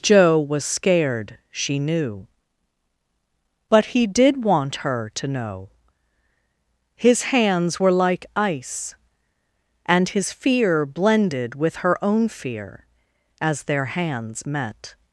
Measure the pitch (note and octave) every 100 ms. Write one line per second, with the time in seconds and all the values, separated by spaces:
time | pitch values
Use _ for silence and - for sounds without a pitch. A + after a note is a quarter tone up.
0 | - G3+ F3 D#3+ C#3+ D3 - - G3 F3
1 | C#3+ A#2 G#2+ - _ - - C#3 C#3+ E3
2 | C#3 G2+ A#2 _ _ _ _ _ _ _
3 | _ _ _ _ _ _ _ G#3+ - B3
4 | A3+ F#3+ C4 C#4 G#3+ E3 C#3 - D3 B2
5 | G#2+ - C#3 C3+ A2 F#2+ F#2+ _ _ _
6 | _ _ _ _ _ _ _ _ _ _
7 | A#3 A#3+ - C4+ G#3+ F3+ F3 - F#3+ F3+
8 | F3+ F3+ - - G#3 C#3+ - - - -
9 | _ _ _ _ _ _ _ _ - F3+
10 | F#3 G#3 F#3 - C#4 B3+ G#3 D#3+ D3 C#3
11 | G3+ A3 G3 C3+ A#2+ C3+ D#3+ - F3+ F3
12 | G3+ A3 A3+ - C3 A2 G2 - _ _
13 | _ _ _ _ D#3 D3 - C#3+ C3 F3
14 | E3+ B2+ A2 A2 D3 D3 A#2 - - -
15 | _